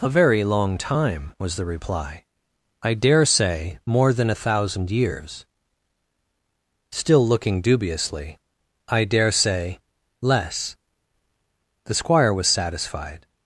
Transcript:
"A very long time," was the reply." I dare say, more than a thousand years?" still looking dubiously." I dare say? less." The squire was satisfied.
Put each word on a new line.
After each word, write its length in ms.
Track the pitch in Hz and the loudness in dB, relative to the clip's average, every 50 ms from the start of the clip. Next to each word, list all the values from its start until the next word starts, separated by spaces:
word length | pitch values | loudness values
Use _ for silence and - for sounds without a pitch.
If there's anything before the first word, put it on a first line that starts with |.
| 139 | -4
"A 60 | 131 | 0
very 340 | 135 175 180 143 113 107 104 | 2 4 4 6 4 4 2
long 360 | 101 104 104 101 95 95 - | 2 2 2 2 0 -2 -4
time," 540 | - - 139 151 156 123 87 76 71 78 - | -2 -2 -2 0 0 0 -2 -4 -8 -12 -10
was 200 | _ 98 90 87 | _ -6 -6 -4
the 80 | - 92 | -4 -4
reply." 580 | 85 85 82 - - 95 82 76 73 76 - _ _ _ _ _ _ _ _ _ _ _ _ | -6 -6 -6 -6 -6 -6 -6 -6 -8 -14 -16 _ _ _ _ _ _ _ _ _ _ _ _
I 140 | - 113 113 | -4 -4 -2
dare 280 | 107 117 127 151 160 156 | 2 2 4 4 4 4
say, 540 | - - - 110 92 85 80 80 90 - - _ | 4 2 2 2 0 -2 -4 -6 -8 -10 -10 _
more 280 | 117 117 123 135 131 127 | 0 2 4 4 4 4
than 180 | 120 120 113 | 2 0 0
a 40 | 107 | -2
thousand 540 | - - 117 107 104 104 98 - 98 92 90 | -2 -2 0 0 0 0 -2 -4 -4 -4 -2
years?" 560 | 104 120 127 107 69 67 78 80 - - - _ _ _ _ _ _ _ _ _ _ _ _ _ _ _ _ _ _ _ _ _ _ _ _ _ _ _ _ _ | 0 0 0 -2 -2 -8 -12 -16 -18 -20 -20 _ _ _ _ _ _ _ _ _ _ _ _ _ _ _ _ _ _ _ _ _ _ _ _ _ _ _ _ _
still 360 | - - - - 160 143 123 | -10 -6 2 4 6 6 6
looking 340 | 113 117 113 - 113 98 92 | 4 2 2 2 -2 -2 0
dubiously." 800 | 90 117 131 120 107 87 80 78 - - - 76 73 76 - _ _ _ _ _ _ _ _ _ _ | 2 2 2 2 2 -4 -4 -4 -6 -6 -6 -10 -10 -12 -16 _ _ _ _ _ _ _ _ _ _
I 180 | - 120 113 110 | -2 -2 -2 0
dare 260 | 101 113 110 110 110 | 2 2 2 2 2
say? 480 | 101 - - 110 92 90 87 90 95 _ _ _ _ _ _ _ _ _ | 2 0 0 0 0 -2 -4 -6 -8 _ _ _ _ _ _ _ _ _
less." 560 | - 127 135 117 90 82 - - - - - _ _ _ _ _ _ _ _ _ _ _ _ _ _ _ _ _ _ _ _ _ _ | 0 0 0 0 -2 -6 -8 -8 -10 -10 -12 _ _ _ _ _ _ _ _ _ _ _ _ _ _ _ _ _ _ _ _ _ _
The 80 | - - | -6 -6
squire 400 | - - - 170 160 135 110 101 | -6 0 2 4 4 4 4 2
was 140 | 95 87 | 0 0
satisfied. 800 | - - - 87 85 82 82 - - - 78 78 78 78 80 _ _ _ _ _ | 0 0 0 -2 -6 -6 -8 -10 -10 -10 -12 -12 -12 -14 -18 _ _ _ _ _